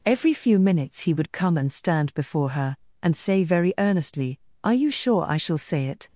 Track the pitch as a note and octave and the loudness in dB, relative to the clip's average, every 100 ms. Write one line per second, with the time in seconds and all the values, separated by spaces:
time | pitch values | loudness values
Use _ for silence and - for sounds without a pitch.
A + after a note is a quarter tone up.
0 | G#3 B3+ D#4+ D4+ B3 G3+ F#3+ F3 C3+ - | 0 2 0 0 2 4 4 2 -2 -4
1 | - D3+ D#3 - F#3 D#3+ C#3 - - D#3+ | -2 0 -2 -2 0 2 0 -2 0 0
2 | D3 - C#3+ D#3+ C#3 C#3+ C3+ C#3 - _ | 0 -4 -4 -2 -2 -2 -4 -6 -16 _
3 | E3+ D#3 - F#3+ E3 F3 F3+ - G3+ F#3 | -2 0 0 0 2 2 2 0 0 0
4 | D3 C#3+ C3 C3+ - _ A3 B3 D4 - | -2 -4 -6 -6 -16 _ 0 0 0 0
5 | B3+ G#3 - D#3 - D#3 - D3+ C3+ C#3 | 0 0 0 -4 -2 -4 -2 -2 -2 -6
6 | - | -14